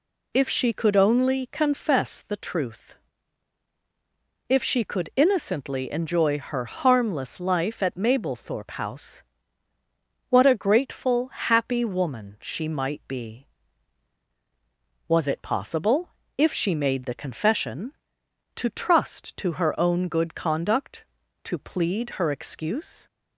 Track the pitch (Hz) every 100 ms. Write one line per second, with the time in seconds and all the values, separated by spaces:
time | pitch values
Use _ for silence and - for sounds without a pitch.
0 | _ _ _ 269 269 - 240 - 214 196
1 | 196 247 254 269 254 - 302 285 - 254
2 | 135 - - 208 - 180 127 107 - -
3 | _ _ _ _ _ _ _ _ _ _
4 | _ _ _ _ _ 269 - 254 214 196
5 | 165 - 339 392 - 156 139 135 131 160
6 | 160 175 156 143 - 135 120 - 262 254
7 | 233 160 131 - 180 180 180 - 185 175
8 | 220 262 180 123 - 120 104 - 107 127
9 | - - _ _ _ _ _ _ _ _
10 | _ _ _ 247 262 240 202 220 269 -
11 | 262 240 254 - - 233 - 240 233 185
12 | 170 120 101 104 - - 156 151 135 -
13 | - 131 113 117 139 _ _ _ _ _
14 | _ _ _ _ _ _ _ _ _ _
15 | _ 165 139 127 - 107 104 160 190 285
16 | 349 _ _ - 302 - - 156 143 135
17 | 127 117 135 - 208 220 127 120 240 _
18 | _ _ _ _ _ - 240 - - 339
19 | - - - - 185 139 165 - 175 175
20 | 180 165 165 - 170 156 175 240 - -
21 | _ _ _ _ - 160 - 185 170 202
22 | 240 - 165 143 - - 156 247 - -
23 | - _ _